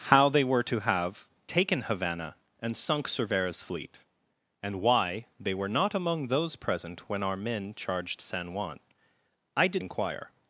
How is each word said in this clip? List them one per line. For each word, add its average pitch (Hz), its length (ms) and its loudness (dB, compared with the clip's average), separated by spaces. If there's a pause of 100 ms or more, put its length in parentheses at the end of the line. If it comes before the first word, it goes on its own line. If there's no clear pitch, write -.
How 139 240 8
they 143 140 4
were 127 200 2
to 117 160 0
have 92 480 0 (200)
taken 175 360 0
Havana, 85 520 -4 (260)
and 113 140 -2
sunk 147 320 -2
Cervera's 95 540 0
fleet, - 380 -8 (640)
and 101 200 -4
why 107 440 4 (140)
they 98 140 -2
were 98 160 0
not 160 260 2
among 170 320 -2
those 156 280 0
present 87 540 -4
when 101 140 -2
our 95 140 -2
men 104 360 -4
charged 90 480 -4
San 87 320 -6
Juan, 92 260 -4 (760)
I 160 120 4
did 185 160 -2
inquire. 90 520 -4 (200)